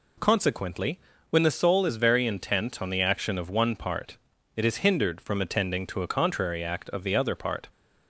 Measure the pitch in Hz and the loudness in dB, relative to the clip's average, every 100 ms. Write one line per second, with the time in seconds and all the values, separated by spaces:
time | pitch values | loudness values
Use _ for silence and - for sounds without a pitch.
0 | _ _ - 220 156 - 92 - 101 185 | _ _ 2 4 2 0 -6 -2 -4 -4
1 | _ _ _ 165 165 - 175 190 185 113 | _ _ _ 2 2 4 4 4 2 2
2 | 117 123 123 98 - 98 110 - 92 92 | 4 4 2 -2 -2 -2 -2 -4 -4 0
3 | 92 98 - 95 85 101 117 113 95 82 | 0 0 -2 -4 -2 0 0 0 -4 -4
4 | - - _ _ _ - 113 - 202 180 | -6 -20 _ _ _ -2 0 2 0 2
5 | 98 82 - 101 92 - 92 92 92 - | 0 -2 -4 -2 0 -2 -2 -4 -4 -6
6 | 87 - 175 - 90 85 85 87 - 98 | -4 -2 -2 -2 -4 -2 -4 -6 -6 -6
7 | 95 104 131 87 87 82 - _ _ _ | -2 0 0 -4 -4 -6 -10 _ _ _